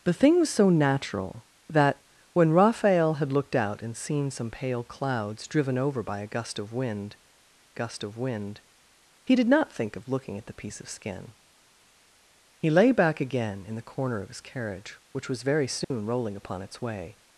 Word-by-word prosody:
The 175 - +3
thing 295 - +7
was 320 -4 +4
so 210 -7 +5
natural, 135 - +1 0.3
that, 145 -3 +4 0.3
when 170 -2 +6
Raphael 185 -4 +5
had 150 -2 -2
looked 140 0 0
out 105 +1 -1
and 115 0 -8
seen 140 +4 -3
some 120 -3 -6
pale 120 +1 -5
clouds 115 -5 -5
driven 135 -5 0
over 130 -4 -1
by 100 +2 -6
a 105 - -9
gust 115 0 -6
of 105 +1 -9
wind 110 -5 -5 0.6
gust 115 -1 -7
of 105 +1 -10
wind, 110 -4 -6 0.7
he 260 - +6
did 250 -2 +3
not 290 +2 +5
think 110 -3 -6
of 130 - -14
looking 130 -6 -5
at 110 - -14
the - - -14
piece - - -12
of - - -17
skin. - - -10 1.3
He 160 - +1
lay 190 +11 +8
back 170 -10 +3
again 115 -8 -4
in 110 - -8
the 115 - -8
corner 125 -5 -5
of - - -12
his - - -12
carriage, - - -10
which 135 - -8
was 130 -3 -4
very 140 0 +1
soon 120 -4 -4
rolling 115 -3 -3
upon 95 -2 -10
its 95 - -14
way. 105 -9 -8
130 Hz, 190 wpm, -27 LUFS, 110-155 Hz, 1.3 s, lay